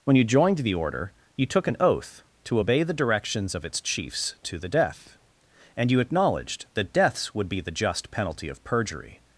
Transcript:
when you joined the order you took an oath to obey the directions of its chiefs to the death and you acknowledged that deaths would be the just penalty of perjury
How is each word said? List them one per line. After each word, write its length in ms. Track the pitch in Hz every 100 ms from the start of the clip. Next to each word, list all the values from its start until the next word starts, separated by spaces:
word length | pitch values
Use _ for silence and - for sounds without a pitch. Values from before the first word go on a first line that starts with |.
when 120 | -
you 80 | 135
joined 340 | 113 131 180 180
the 140 | 117
order 400 | 87 78 64 95 _ _
you 100 | -
took 220 | 131 190 180
an 100 | -
oath 440 | 180 82 - - _ _
to 140 | - 117
obey 280 | 104 135
the 80 | 165
directions 600 | 156 123 107 - 110 98
of 120 | 90
its 160 | 80 -
chiefs 560 | - - 69 - - -
to 120 | - 87
the 120 | 92
death 480 | 151 165 - - - _ _ _ _ -
and 160 | - 123
you 80 | 127
acknowledged 680 | 123 170 190 80 60 - -
that 180 | - 101
deaths 420 | 175 185 - -
would 140 | 107 92
be 120 | 95
the 120 | 85
just 400 | 80 104 85 -
penalty 340 | - 95 78 78
of 160 | 67
perjury 580 | - 120 107 76 53 - _